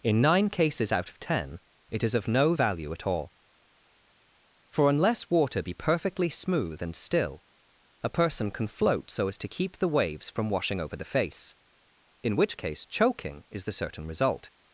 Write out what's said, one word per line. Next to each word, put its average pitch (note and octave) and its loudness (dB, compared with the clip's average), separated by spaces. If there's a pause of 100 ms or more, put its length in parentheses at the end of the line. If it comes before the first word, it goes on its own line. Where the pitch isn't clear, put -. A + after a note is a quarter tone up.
In A2 6
nine F3+ 4
cases D3+ 2
out F2+ 0
of - -20
ten E2 -2 (300)
it A2 -2
is A2+ 0
of A2 0
no C#3 4
value F#2+ 0
at - -8
all; E2+ -2 (1400)
for C#3+ 6
unless E3+ 2
water C#3+ 2
be F2 -6
perfectly E3+ 0
smooth G#2 -2
and E2+ -4
still, F2+ -2 (600)
a A#2+ -2
person D3+ 0
can A2 -4
float E3 0
so G2+ 0
as G2 -4
to - -6
keep - -6
the F#3 0
waves G2 0
from A2 -2
washing F#2+ 0
over D#2 -6
the D#2 -8
face, - -2 (680)
in G#2+ 0
which F#3+ 0
case - -6
choking D#2+ -2
is G2+ -8
the G#2+ -4
certain D#2+ -6
result. F#2+ -2 (220)